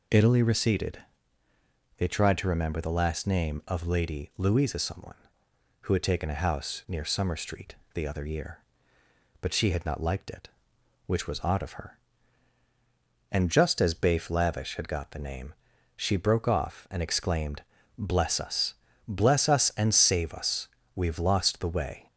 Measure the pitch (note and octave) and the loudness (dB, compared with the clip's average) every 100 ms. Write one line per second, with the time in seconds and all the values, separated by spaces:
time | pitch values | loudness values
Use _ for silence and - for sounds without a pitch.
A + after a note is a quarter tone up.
0 | _ G#2+ A2 B2 A#2 A2 A#2 G2+ - - | _ 6 6 6 4 2 2 0 -2 -8
1 | - _ _ _ _ _ _ _ _ _ | -20 _ _ _ _ _ _ _ _ _
2 | F2+ - G2+ F#2 F#2+ E2 D#2+ D#2+ D#2+ E2+ | -2 4 4 4 0 0 0 -2 -2 0
3 | E2+ D#2+ G2+ F#2+ D#2+ D2 - F2 E2+ F2 | 0 0 0 0 0 -4 -4 -4 0 0
4 | D#2+ D2 - - F#2+ A2+ C#3 - - - | 0 -6 -10 -2 2 2 0 -2 -8 -10
5 | - - _ _ _ _ _ _ - F#2 | -16 -20 _ _ _ _ _ _ 0 0
6 | - E2+ D#2 D2 F2+ D2 - - - E2+ | 2 0 -2 -2 0 -2 -6 -12 -6 -6
7 | D2 - F#2+ D#2 - - - - _ - | -4 -2 -2 -2 -8 -12 -14 -20 _ -6
8 | D2+ D2 D2 D#2 - - _ _ _ _ | -4 -4 -6 -6 -8 -14 _ _ _ _
9 | _ _ _ _ F2+ - G#2+ E2+ E2 C#2+ | _ _ _ _ -4 0 0 0 -2 -2
10 | D#2+ F#2+ - - - _ _ _ _ _ | -2 -2 -6 -16 -18 _ _ _ _ _
11 | - F2+ - D2 E2 F#2+ C#2+ - - - | -4 -4 -2 -4 0 -2 -2 -10 -16 -20
12 | _ _ _ _ _ _ _ _ _ _ | _ _ _ _ _ _ _ _ _ _
13 | _ _ _ F#2+ F2+ C#3 E3+ - F2+ D#2+ | _ _ _ 0 4 4 2 4 2 2
14 | F2+ E2 - E2+ F2 C2 C2+ - E2 D2+ | 2 0 0 0 0 -2 -8 -10 -6 -8
15 | C#2 D2 C#2+ C2 C2+ - _ _ _ - | -8 -10 -10 -10 -12 -18 _ _ _ -10
16 | - G2 G#2 A2+ A#2+ G2 - - - F#2 | -4 0 2 0 2 0 -2 -8 -8 -6
17 | D#2+ - - E2 D2+ D2 - _ _ - | -2 -2 0 0 -2 -6 -14 _ _ -8
18 | G2 F2+ E2 - - - - - _ _ | 0 2 2 -2 -4 -4 -4 -6 _ _
19 | - F#2+ A2+ C#3 - C#3+ - - G#2+ - | -10 2 4 4 4 4 2 2 2 4
20 | - F2+ E2 - - - - _ _ - | 4 2 -2 -4 -4 -4 -8 _ _ -2
21 | F2 D#2 F2 G2 - - F2 E2+ C#2 - | -2 0 2 2 2 -2 -4 -2 -4 -10
22 | - | -18